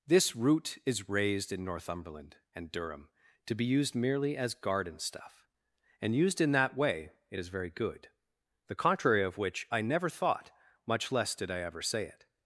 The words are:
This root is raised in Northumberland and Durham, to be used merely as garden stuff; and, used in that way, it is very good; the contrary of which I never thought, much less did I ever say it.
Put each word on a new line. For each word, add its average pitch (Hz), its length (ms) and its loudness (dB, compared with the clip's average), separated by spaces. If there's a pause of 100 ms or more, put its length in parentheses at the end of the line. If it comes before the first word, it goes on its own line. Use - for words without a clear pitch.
This 180 280 6
root 143 500 2
is 104 220 0
raised 101 440 2
in 92 120 -4
Northumberland 82 760 -8 (180)
and 85 160 -10
Durham, 78 380 -8 (360)
to 117 100 -2
be 113 80 -2
used 135 300 2
merely 139 420 0
as 127 200 -4
garden 95 440 -2
stuff; - 460 -10 (560)
and, 110 140 0
used 175 260 2
in 151 120 4
that 131 220 2
way, 90 360 0 (180)
it 98 100 -6
is 87 120 -6
very 90 200 -4
good; 87 400 -6 (580)
the - 80 -8
contrary 131 480 4
of 92 140 -2
which 98 340 -2
I 113 100 2
never 160 280 0
thought, - 420 -2 (340)
much 113 260 -2
less 120 240 0
did 92 160 -6
I 90 100 -4
ever 82 200 -6
say 104 240 -4
it. - 220 -16 (180)